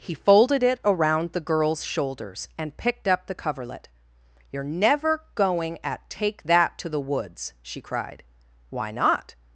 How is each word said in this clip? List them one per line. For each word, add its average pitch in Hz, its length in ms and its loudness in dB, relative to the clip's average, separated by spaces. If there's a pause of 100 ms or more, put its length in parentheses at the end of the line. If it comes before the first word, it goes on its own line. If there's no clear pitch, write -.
He 170 120 -6
folded 226 480 6
it 247 200 2
around 165 500 2
the 180 60 -2
Girl's 156 440 0
shoulders 131 720 -6
and 156 180 -8
picked - 320 -4
up 185 200 0
the - 80 -8
coverlet. 131 520 -8 (640)
"You're 139 120 -6
never 277 640 0 (100)
going 170 480 0
at - 260 -6
take 208 320 -4
that 170 380 2
to 170 100 -10
the 151 100 -4
woods!" 135 640 -6
she - 200 -14
cried. - 420 -8 (480)
"Why 120 180 -6
not?" 139 460 -2 (200)